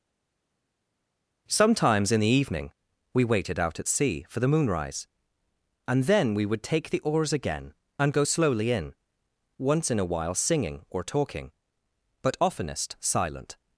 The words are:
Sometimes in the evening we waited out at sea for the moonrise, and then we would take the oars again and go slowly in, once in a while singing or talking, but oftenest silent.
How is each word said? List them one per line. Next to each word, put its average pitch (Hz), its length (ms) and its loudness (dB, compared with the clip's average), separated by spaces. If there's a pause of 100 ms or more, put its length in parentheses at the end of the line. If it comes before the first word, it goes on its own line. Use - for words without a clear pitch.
(1500)
Sometimes 131 640 4
in 113 80 4
the 117 220 4
evening 73 300 -4 (420)
we 127 100 4
waited 101 340 0
out 85 220 -2
at - 80 -8
sea 92 420 0
for 113 120 -6
the 127 80 2
moonrise, 98 580 -2 (800)
and 131 180 2
then 165 280 2
we 104 120 2
would 107 180 -2
take 160 260 -2
the 175 120 -2
oars 151 320 0
again 76 420 -4 (240)
and 143 160 2
go 147 100 4
slowly 123 480 0
in, 82 220 -4 (640)
once 147 320 0
in 113 100 0
a 92 60 0
while 85 280 -2
singing 98 540 -2
or 90 160 -6
talking, 98 480 -4 (680)
but - 180 -2
oftenest - 580 -2
silent. 73 600 -4 (200)